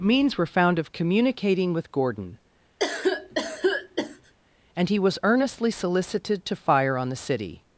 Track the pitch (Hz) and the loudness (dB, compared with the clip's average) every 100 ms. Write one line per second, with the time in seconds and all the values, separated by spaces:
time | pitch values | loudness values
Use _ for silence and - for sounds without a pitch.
0 | 190 262 285 - 165 190 175 170 151 - | 4 4 2 0 0 2 4 2 -2 -4
1 | 170 202 254 254 202 185 180 170 - 143 | 0 2 2 0 0 0 0 -2 -2 -2
2 | 127 107 90 104 _ _ _ _ - - | -2 -4 -10 -14 _ _ _ _ -6 -2
3 | 381 - - - - - 370 370 - - | -2 -2 -6 -6 -6 -2 0 0 -4 -8
4 | - - _ _ _ _ _ - 180 208 | -8 -12 _ _ _ _ _ -2 0 2
5 | 190 - 196 247 262 - 233 - 185 180 | 2 2 2 2 2 0 -2 0 0 0
6 | 185 202 - 202 - 190 - 139 135 131 | -2 -6 -4 -4 -4 -4 2 2 4 0
7 | 127 131 - 123 95 - _ | -2 -6 -4 -4 -4 -12 _